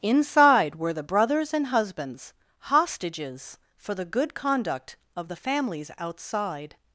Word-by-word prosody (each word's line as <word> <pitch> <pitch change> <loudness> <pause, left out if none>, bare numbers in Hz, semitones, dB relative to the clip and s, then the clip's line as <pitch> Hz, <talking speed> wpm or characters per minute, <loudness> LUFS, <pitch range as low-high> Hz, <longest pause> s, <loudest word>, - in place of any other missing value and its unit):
Inside 280 - +6
were 165 +1 -3
the 155 -2 -7
brothers 260 - +1
and 300 -2 0
husbands, 185 - -3 0.3
hostages 165 - -2 0.2
for 205 - -7
the 185 -2 -6
good 260 - -2
conduct 250 - -3 0.2
of 175 0 -9
the 180 - -9
families 235 - -4
outside. 170 -2 -7
200 Hz, 130 wpm, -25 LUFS, -, 0.3 s, Inside